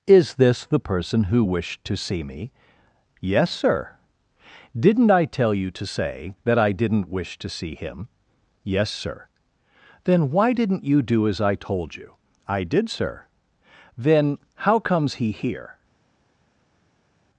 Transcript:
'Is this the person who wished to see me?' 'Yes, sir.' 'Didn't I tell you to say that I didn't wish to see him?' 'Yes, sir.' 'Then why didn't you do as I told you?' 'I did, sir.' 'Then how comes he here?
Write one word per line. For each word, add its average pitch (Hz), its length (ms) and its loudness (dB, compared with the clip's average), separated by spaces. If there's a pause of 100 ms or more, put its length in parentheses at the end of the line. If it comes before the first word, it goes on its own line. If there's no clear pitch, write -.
'Is 185 280 6
this 123 300 2
the 107 140 0
person 98 480 -2
who 117 180 2
wished 90 440 -2
to 104 100 -4
see 87 260 -6
me?' 71 300 -12 (680)
'Yes, 107 300 0
sir.' - 460 -2 (840)
'Didn't 220 300 6
I 180 160 4
tell 110 280 0
you 95 180 -2
to - 140 -10
say 80 580 -6
that 117 160 2
I 107 120 4
didn't 98 380 0
wish 92 300 -6
to 92 100 -10
see 78 260 -10
him?' - 360 -12 (540)
'Yes, 101 280 0
sir.' - 380 -12 (760)
'Then 170 280 2
why 208 220 2
didn't 208 300 -2
you 143 180 4
do 110 260 2
as 101 120 -2
I 101 160 2
told 92 400 -6
you?' - 200 -18 (320)
'I 98 180 -2
did, 196 240 0
sir.' - 360 -6 (720)
'Then 147 400 2 (200)
how 220 240 0
comes 156 340 0
he 113 160 -2
here? - 480 -8 (1600)